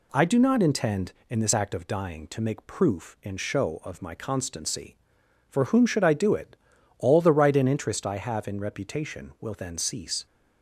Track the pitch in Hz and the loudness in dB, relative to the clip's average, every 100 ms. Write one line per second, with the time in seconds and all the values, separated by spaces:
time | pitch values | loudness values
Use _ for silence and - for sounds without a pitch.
0 | _ - 175 240 262 262 170 135 113 101 | _ 0 4 4 4 4 2 2 0 -2
1 | 90 _ _ 117 110 110 101 90 85 104 | -4 _ _ -2 0 0 0 -6 -6 -6
2 | 95 78 78 - 113 107 - - 180 85 | -6 -10 -12 -6 -4 -6 -12 0 2 2
3 | - _ 104 95 - 143 98 82 - 85 | -8 _ -12 -8 -4 -2 -2 -4 -12 -12
4 | 90 85 - 135 131 80 78 - - _ | -12 -10 -4 -4 -4 -8 -8 -8 -10 _
5 | _ _ _ _ _ 139 127 226 240 220 | _ _ _ _ _ -2 4 4 4 4
6 | 175 151 214 78 - _ _ _ _ _ | 2 4 2 0 -6 _ _ _ _ _
7 | 120 160 170 147 147 139 131 143 - 101 | 4 6 6 6 4 4 2 0 -2 -4
8 | 101 101 123 110 104 101 101 101 98 147 | -6 -6 -4 -6 -6 -6 -8 -8 -8 -8
9 | 151 - 69 - 113 98 90 85 - 127 | -8 -10 -16 -12 -10 -10 -10 -6 -6 -6
10 | 80 - - _ _ _ | -8 -8 -10 _ _ _